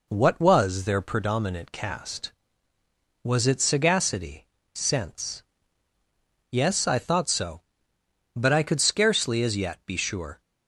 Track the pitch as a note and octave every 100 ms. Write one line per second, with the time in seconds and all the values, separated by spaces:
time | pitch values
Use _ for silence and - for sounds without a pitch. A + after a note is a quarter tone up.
0 | _ G2+ C#3 - E3+ E3+ G2 F#2+ F#2+ G2
1 | - A#2 G#2 A2+ G2+ F2+ E2 - G#2 G#2
2 | - - - _ _ _ _ _ _ _
3 | _ _ A#2+ B2 A#2+ C3 - D3 E3 F#3
4 | - G#2 D#2+ D2 _ _ _ - - C#3
5 | F2+ - - - _ _ _ _ _ _
6 | _ _ _ _ _ B2 D3+ G3 - B2+
7 | - F3 D#3 - F2 E2 _ _ _ _
8 | _ _ _ B2 B2+ D3+ D#3 D3+ - -
9 | A3 G#3 - A#2 A#2+ G2+ F2+ E2 - F2+
10 | - F#2+ D#2 E2 _ _